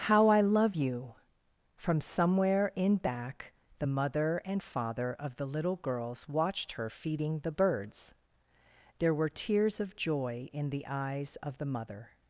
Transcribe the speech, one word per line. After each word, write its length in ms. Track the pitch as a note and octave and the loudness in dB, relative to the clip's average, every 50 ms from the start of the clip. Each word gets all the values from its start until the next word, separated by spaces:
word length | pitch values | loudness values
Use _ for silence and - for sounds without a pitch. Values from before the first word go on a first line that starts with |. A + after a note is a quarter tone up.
| - | 4
"How 240 | - G#3+ G#3+ A3 A3 | 6 6 8 8 8
I 120 | G#3+ G#3+ | 8 6
love 360 | G3+ G3+ G#3+ G#3+ A3 A3+ F#3 | 6 6 4 4 4 2 2
you!" 400 | D#3+ C#3 C3 B2 A#2+ C3 B2 - - _ _ _ _ _ _ _ _ _ _ _ | 2 0 0 0 -4 -8 -10 -16 -20 _ _ _ _ _ _ _ _ _ _ _
From 240 | _ - - E3 D#3 | _ -2 0 0 0
somewhere 720 | - - - - E3+ F3 F#3 F#3+ F#3+ F#3+ F#3+ G3 G3+ G3 - | 0 -2 0 2 2 4 4 4 4 2 2 2 0 0 0
in 200 | F#3+ F#3 G3 G#3 | 0 2 2 2
back 540 | F#3+ - B2+ B2 A#2+ A#2+ B2+ C3+ _ - - _ _ _ _ - _ | 2 0 -4 -4 -4 -8 -10 -10 _ -18 -20 _ _ _ _ -8 _
the 80 | C#3+ | -2
mother 580 | C#3 C3+ C3+ C#3 C#3+ C3+ D3+ D3+ D#3 E3 F3 - | -2 0 0 -2 0 0 0 0 0 0 -2 -4
and 160 | F#3 G3 G3 | -4 -4 -4
father 540 | - - - C3+ A#2 A2+ A2+ B2 B2 B2 B2 - | -6 -4 -4 -4 -4 -2 -2 -2 -2 -4 -4 -4
of 180 | C#3+ C#3+ B2+ | -8 -10 -6
the 100 | - C#3+ | -6 -6
little 300 | C3+ C#3 D#3 D#3 F3+ F#3 | -4 -2 -2 -2 -2 -2
girls 520 | F3+ - C#3 B2+ A#2+ A#2 A#2 B2 - - - | -2 -4 -4 -4 -2 -4 -6 -8 -10 -10 -4
watched 440 | C#3+ D3+ D#3+ F#3 G3 - - - - | 0 0 0 0 -2 -4 -8 -8 -6
her 180 | - A2+ A2 | -6 -6 -6
feeding 480 | - - - E3 D#3 D3 D3+ D3+ D#3+ D3+ | -6 -6 -4 -4 -2 -2 -2 -2 -2 -2
the 120 | - E3 | -4 -4
birds. 640 | D3+ - F#3+ F#3+ C#3+ G#2 G2+ G#2+ - - - - - _ _ _ _ _ _ _ _ _ _ _ _ _ _ - _ _ | 2 4 4 4 4 2 -2 -6 -10 -14 -16 -16 -18 _ _ _ _ _ _ _ _ _ _ _ _ _ _ -20 _ _
There 160 | E3 E3 D#3 | 2 2 4
were 140 | D3 D#3+ D3+ | 4 2 0
tears 520 | - - - - G#3 G#3 G#3+ A3 - - | 0 -4 -2 2 2 4 4 2 0 -2
of 140 | G#3 F#3 - | -6 -6 -6
joy 540 | - - E3+ D#3 C#3 C3 B2 A#2+ A#2+ C3 D3 - | -4 -2 0 0 0 0 -2 -4 -6 -10 -8 -6
in 160 | D3 D3 C#3+ | -4 -4 -2
the 160 | C3+ C#3 - | -2 -4 -4
eyes 480 | - C#3 C#3 C3+ C3+ C#3 C#3 C#3+ C#3 - | -4 -4 -4 -2 -4 -4 -4 -6 -6 -8
of 220 | - - D3 C3 - | -8 -8 -8 -6 -4
the 60 | D3+ | -4
mother. 440 | C#3+ C3 A#2 A2+ - G2+ G#2 A2+ - _ _ _ | -4 -2 -4 -6 -8 -10 -14 -14 -16 _ _ _